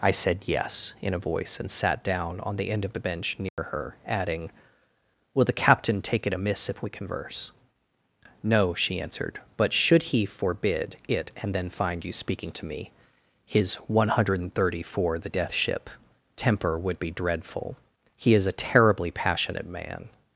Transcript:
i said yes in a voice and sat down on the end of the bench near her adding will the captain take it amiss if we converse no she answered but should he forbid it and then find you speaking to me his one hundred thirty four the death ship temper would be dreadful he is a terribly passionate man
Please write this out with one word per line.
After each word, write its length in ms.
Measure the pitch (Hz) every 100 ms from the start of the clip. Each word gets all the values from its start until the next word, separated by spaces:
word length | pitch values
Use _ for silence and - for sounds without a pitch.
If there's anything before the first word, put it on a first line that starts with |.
i 100 | 98
said 320 | - 95 87
yes 500 | - 76 - - - -
in 140 | 95
a 60 | 92
voice 400 | - 85 - -
and 100 | -
sat 340 | - 95 82
down 360 | 101 92 85 90
on 140 | -
the 160 | 101 95
end 120 | 107
of 80 | 98
the 60 | -
bench 360 | 92 85 - -
near 260 | 92 -
her 340 | - 76 - -
adding 460 | - 107 98 82 82 - _ _ _ _ _ _ _
will 100 | 135
the 80 | 120
captain 480 | - - 131 - 101
take 240 | - 113
it 80 | 104
amiss 360 | 92 104 98 -
if 120 | -
we 80 | 113
converse 640 | - 95 - - - - _ _ _ _ _ _ _ - _
no 300 | 107 110 92
she 260 | 87 - 92
answered 420 | 78 - - - - -
but 140 | 104
should 380 | - - 165 -
he 160 | 120
forbid 680 | 101 - 95 87 104 82 - - -
it 240 | 87 - -
and 100 | 104
then 160 | 95 90
find 340 | - 92 85
you 100 | 87
speaking 360 | - - 95 -
to 120 | -
me 280 | 80 71 - _ _ _ _ _
his 300 | _ 107 92
one 320 | - - 110 110
hundred 480 | - 101 95 90
thirty 380 | - 92 85 -
four 260 | - 87 82
the 100 | -
death 240 | 92 85
ship 340 | - - - - - _ _ _
temper 440 | - 131 104 87 80
would 180 | 92 85
be 140 | 85
dreadful 680 | 85 87 82 - - - - _ _ _ _
he 160 | 123
is 140 | 107 95
a 120 | -
terribly 520 | - 123 110 101 87
passionate 560 | - 92 85 - 90 87
man 420 | 87 80 - - _ _